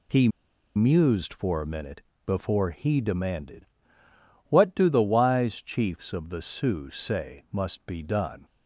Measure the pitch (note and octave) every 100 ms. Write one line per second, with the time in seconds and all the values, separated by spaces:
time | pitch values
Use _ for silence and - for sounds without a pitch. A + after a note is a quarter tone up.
0 | _ C3+ A#2+ - _ _ _ G#2+ A#2+ E3+
1 | D#3 G#2 E2 - F#2+ D#2+ D#2 D#2 C#2+ -
2 | _ _ - F#2+ - G#2 F#2 E2 D3 C#3+
3 | G#2+ F2+ F#2 E2+ C2+ - _ _ _ _
4 | _ _ _ _ _ D#3 G3 - F#3 C3+
5 | G#2 A2+ B2+ B2+ A#2+ - - - G#2+ E2
6 | - F#2 D#2+ E2+ - - C3+ E2+ C#2 -
7 | - G2+ C2+ - _ G2+ F#2+ - - E2+
8 | D#2 G#2 F2 A1+ - _